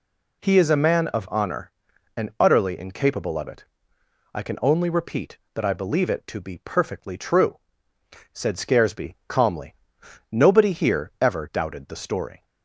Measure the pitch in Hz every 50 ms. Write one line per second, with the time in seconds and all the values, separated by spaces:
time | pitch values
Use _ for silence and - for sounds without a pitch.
0 | _ _ _ _ _ _ _ _ - 196 196 190 170 147 156 143 147 160 170 170
1 | 165 - - 113 98 - - 107 104 92 73 60 - _ _ _ _ _ _ _
2 | _ _ _ - 110 107 _ _ 185 190 151 117 98 95 90 - 92 95 95 -
3 | 135 139 127 110 85 90 80 78 73 - - - - _ _ _ _ _ _ _
4 | _ _ _ _ _ _ _ 104 104 - 104 - - 135 156 170 175 175 165 170
5 | 165 - - - 90 - - _ _ _ _ 110 98 98 95 87 98 95 127 185
6 | 185 - 98 - _ - - 107 92 98 90 - _ - - 180 165 - 98 -
7 | _ 101 90 85 - - 170 185 175 - - _ _ _ _ _ _ _ _ _
8 | _ _ - - _ _ _ - - 113 95 - - - 135 120 113 104 - -
9 | 78 - - _ _ _ - 135 123 107 87 78 69 69 _ _ _ _ _ _
10 | - - - _ _ _ 110 113 135 185 190 220 214 202 175 - 170 123 90 76
11 | 73 - _ _ 131 123 92 82 76 76 - 92 80 80 82 73 69 _ 82 -
12 | - - 107 92 82 60 - _ _ _ _ _